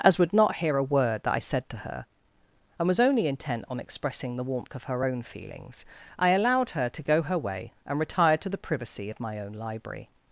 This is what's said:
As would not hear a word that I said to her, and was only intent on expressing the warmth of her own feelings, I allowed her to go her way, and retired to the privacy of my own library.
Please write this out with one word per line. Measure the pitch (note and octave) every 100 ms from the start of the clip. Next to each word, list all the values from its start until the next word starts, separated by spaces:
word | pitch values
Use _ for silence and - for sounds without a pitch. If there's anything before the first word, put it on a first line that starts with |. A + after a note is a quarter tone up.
As | - F3
would | E3+
not | G#3 G#3+
hear | - E3 C#3
a |
word | C3+ C#3+ A#2+ A2
that | -
I | C3
said | - C3 -
to | G#2+
her, | - - - _ _ _ _ _ _ -
and | F3
was | F#3
only | B3+ C4 D#3+
intent | C3+ - A#2 -
on | B2
expressing | - - C#3 - B2
the | B2
warmth | B2+ B2+ -
of | B2+
her | - B2
own | C3 B2+
feelings, | A2+ - G2+ - - - - - - -
I | F3+
allowed | F#3+ A#3 B3+ B3
her | D#3 B2
to | -
go | D3 D#3
her | D3 F3+
way, | A2+ F#2+ G#2 _ -
and | C#3+
retired | D#3 - E3 D#3
to | F#3+
the | F#3
privacy | - C3+ A#2+ - G2+
of | -
my | A#2 G#2+
own | G2+
library. | G#2+ A2 A2 G#2+ G#2+ A2 _ _